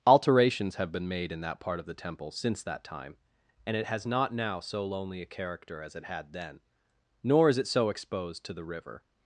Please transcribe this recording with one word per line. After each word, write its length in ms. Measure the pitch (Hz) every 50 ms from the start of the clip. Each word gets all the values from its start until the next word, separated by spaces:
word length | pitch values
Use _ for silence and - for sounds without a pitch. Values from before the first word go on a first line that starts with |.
| _
Alterations 680 | 123 131 139 - 151 131 127 123 123 - - 101 95 -
have 160 | - 95 85
been 160 | 82 92 90
made 240 | 90 92 90 87 80
in 100 | 82 82
that 180 | 82 82 - _
part 200 | - 92 87 85
of 60 | 82
the 80 | 82 80
Temple 380 | - - 90 82 - 76 78
since 320 | - - - 120 107 - -
that 200 | - 76 - -
time, 340 | - - 71 65 71 78 _ _ _ _ _ _ _ _ _ _
and 120 | 113 110
it 80 | 110 110
has 200 | - 120 110 -
not 280 | 117 120 127 135 - 117
now 260 | 117 117 107 95 87
so 240 | - - - 104 101
lonely 380 | 98 98 95 98 95 92 90
a 60 | 85
character 560 | _ - - 95 90 87 - - - 85 76 78
as 120 | 78 -
it 100 | 85 78
had 280 | - 92 82 78 73 78
then, 260 | 90 85 78 69 73 _ _ _ _ _ _ _ _ _ _ _ _ -
nor 260 | 120 139 156 165 156
is 100 | 127 127
it 80 | 127
so 220 | - - 127 117 107
exposed 540 | 101 - - _ 107 95 90 85 85 - -
to 80 | - 90
the 100 | 82 82
river. 400 | 80 85 82 _ - 55 - _ _ _ _ _